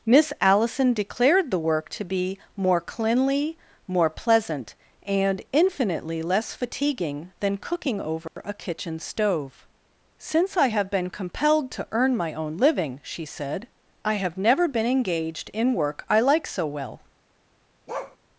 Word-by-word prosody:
Miss 290 +6 +6
Allison 230 +6 +4
declared 255 - +3
the 185 - +1
work 160 -1 0
to - - -5
be 190 +1 -3 0.2
more 185 -3 +3
cleanly, 265 - 0 0.3
more 180 -3 +3
pleasant, 165 - +1 0.3
and 195 -1 0
infinitely 215 - +1
less 190 +6 0
fatiguing 185 - -3
than 200 -1 0
cooking 275 - -3
over 160 +1 -6
a 205 - -5
kitchen 170 -4 -6
stove. 165 -6 -2 0.5
"Since 360 +5 0
I 275 -6 +5
have 205 -4 0
been 185 -2 -1
compelled 270 - +1
to - - -6
earn 250 +3 +3
my 165 -6 -2
own 155 +1 -5
living," 175 - +2
she 165 0 -7
said, 150 - -6 0.4
"I 215 0 +2
have 190 -3 -2
never 255 - +4
been 230 -6 0
engaged 170 -11 -1
in 235 +4 +1
work 150 -5 -2
I 215 +1 +5
like 290 +5 +4
so 175 -4 -2
well. 145 -2 -7
200 Hz, 145 wpm, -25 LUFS, 165-255 Hz, 0.5 s, Miss